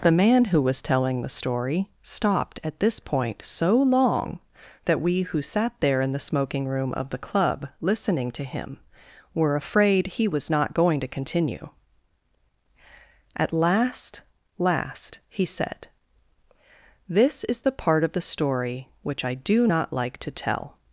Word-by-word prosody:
The 170 - +6
man 225 +9 +6
who 175 -8 +3
was 130 0 +1
telling 130 -2 +1
the - - -6
story 130 +9 0
stopped 205 -4 -1
at 155 -1 -6
this 220 +2 +2
point 125 -6 -3
so 175 +7 +2
long 260 0 +3 0.5
that - - +3
we 180 +1 +1
who 160 -5 -2
sat 220 +9 -1
there 135 -3 +3
in 135 0 0
the 140 - -3
smoking 140 -1 -1
room 135 -1 -2
of 130 +1 -5
the 125 - -5
Club 175 -7 0
listening 185 - 0
to 120 - -7
him 135 - -8 0.6
were 155 -3 +2
afraid 195 +5 +3
he 215 +4 0
was 150 -7 -1
not 150 -2 +1
going 165 -4 +3
to 130 - -4
continue. 145 +5 -3 1.7
At - - -1
last 185 +10 +1 0.3
last - - -1
he - - -1
said: - - -4 1.2
"This 220 - +3
is 235 0 -1
the 270 - +2
part 160 -10 +2
of 165 - 0
the 180 - -1
story 130 -5 -1
which 145 -1 -4
I 125 0 -2
do 210 - +3
not 165 -8 +1
like 125 -1 -3
to - - -6
tell. - - -4
160 Hz, 160 wpm, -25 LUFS, 135-200 Hz, 1.7 s, The